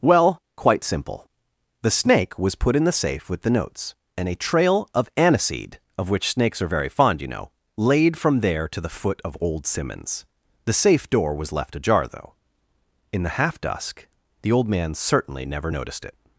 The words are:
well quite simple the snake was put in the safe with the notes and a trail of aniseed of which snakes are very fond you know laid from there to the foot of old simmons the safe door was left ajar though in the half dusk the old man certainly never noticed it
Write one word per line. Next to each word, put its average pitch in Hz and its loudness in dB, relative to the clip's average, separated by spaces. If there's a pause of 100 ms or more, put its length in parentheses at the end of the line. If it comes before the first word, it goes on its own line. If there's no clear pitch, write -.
well 170 6 (180)
quite - 2
simple - -6 (560)
the 113 2
snake - 2
was 95 0
put 123 2
in 151 2
the 175 2
safe - -4
with 90 -6
the 117 2
notes - -4 (240)
and 90 -4
a 90 -4
trail 180 0
of 123 0
aniseed 110 0 (200)
of 95 -4
which 98 0
snakes 117 0
are 90 -2
very 76 -2
fond 98 2
you 67 -10
know 52 -12 (260)
laid 151 2
from 139 2
there 80 0
to - -8
the 82 -8
foot - -4
of 82 -6
old 80 -4
simmons 55 -6 (400)
the 113 0
safe 175 2
door 82 0
was 76 -6
left 71 -6
ajar 76 2
though - -18 (800)
in 92 0
the 87 -4
half 156 -2
dusk - -10 (340)
the 107 0
old 120 2
man 87 -2
certainly 69 -2
never 73 -4
noticed - -6
it - -18 (180)